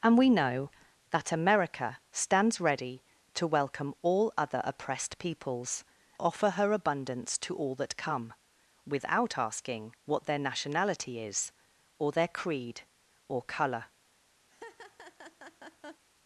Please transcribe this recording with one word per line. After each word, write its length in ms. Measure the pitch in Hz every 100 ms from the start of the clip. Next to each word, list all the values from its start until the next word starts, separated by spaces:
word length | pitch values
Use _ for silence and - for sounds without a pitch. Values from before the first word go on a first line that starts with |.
And 140 | 226 233
we 120 | 262
know 420 | 208 135 127 143 - - _ _
that 200 | 165 -
America 680 | 160 175 208 170 - 120 - _
stands 480 | - - 190 220 220
ready 440 | 170 139 127 127 _ _ _
to 100 | -
welcome 480 | 170 151 139 - 143 -
all 320 | 175 185 220 -
other 240 | 147 127
oppressed 520 | - - - 127 - -
peoples 640 | 175 160 - 123 123 - - _ _ -
offer 320 | 170 - 208
her 200 | 175 202
abundance 680 | 214 160 143 131 127 - -
to 160 | - -
all 200 | 139 131
that 220 | 135 -
come, 360 | - 139 117 - _ _ _ _ -
without 520 | 143 - 185 240 -
asking 560 | 113 - - 117 107 - -
what 200 | 151 -
their 120 | 147
nationality 840 | 139 - 143 156 202 170 - 120
is, 320 | 110 98 - _ _ _ _ _
or 140 | 147
their 160 | 160 170
creed 540 | - 185 143 120 - - _ _ _ -
or 140 | 127
color. 440 | - - 143 117 - _ _ _ _ _ _ _ 466 _ 415 - 359 _ 311 _ 302 _ 277 _ 294 - _ _